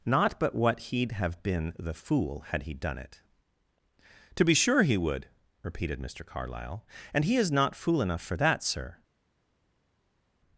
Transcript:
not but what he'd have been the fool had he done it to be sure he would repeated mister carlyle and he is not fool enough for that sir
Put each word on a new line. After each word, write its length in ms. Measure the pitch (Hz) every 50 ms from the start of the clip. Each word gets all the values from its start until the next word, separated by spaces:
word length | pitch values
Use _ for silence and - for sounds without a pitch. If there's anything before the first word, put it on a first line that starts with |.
| _
not 340 | 120 127 151 196 214 - -
but 160 | 165 - -
what 240 | 117 117 117 117 -
he'd 340 | - - - 123 123 110 120
have 280 | 98 98 82 85 - -
been 300 | 101 92 85 80 82 -
the 160 | - 87 82 78
fool 520 | - - - 151 139 90 69 71 71 -
had 160 | - - 76 69
he 100 | 80 76
done 240 | 67 - 80 65
it 240 | 65 64 - - - _ _ _ _ _ _ _ _ _ _ _ _ _ _ _ _ _ - - - - _ -
to 100 | - 175
be 120 | 160 160
sure 260 | - - 240 254 285
he 160 | 208 143 117
would 300 | 95 85 78 69 64 - - _ _ _ _ _ _
repeated 380 | - 87 - - 87 76 71 65
mister 240 | 65 62 - - -
carlyle 640 | - - 65 64 64 60 58 60 62 82 107 - _ - - - - -
and 100 | 147 151
he 120 | 180 247
is 160 | 262 214 170
not 240 | 143 139 139 - -
fool 260 | - - 170 170 147
enough 220 | 110 92 85 82 -
for 120 | - 90
that 280 | 87 135 160 139 - -
sir 340 | - - 76 65 64 - _ _ _ _ _ _ _ _ _ _ _ _ _ _ _ _ _ _ _ _ _ _ _ _ _ _ _ _ _ _ _ _